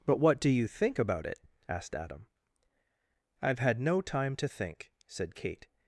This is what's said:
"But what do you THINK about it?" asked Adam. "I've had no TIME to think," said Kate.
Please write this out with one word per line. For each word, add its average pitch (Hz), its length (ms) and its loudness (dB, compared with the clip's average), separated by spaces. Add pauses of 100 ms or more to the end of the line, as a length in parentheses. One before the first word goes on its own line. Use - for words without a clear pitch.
"But 135 160 4
what 147 200 6
do 151 100 4
you 123 160 4
THINK 226 340 0
about 92 280 0
it?" - 160 -8 (260)
asked - 260 -6
Adam. 78 340 -10 (1120)
"I've 131 180 0
had 120 220 2
no 170 200 2
TIME 135 360 -4
to 147 100 -4
think," - 460 -8 (120)
said 87 300 -8
Kate. - 320 -8 (200)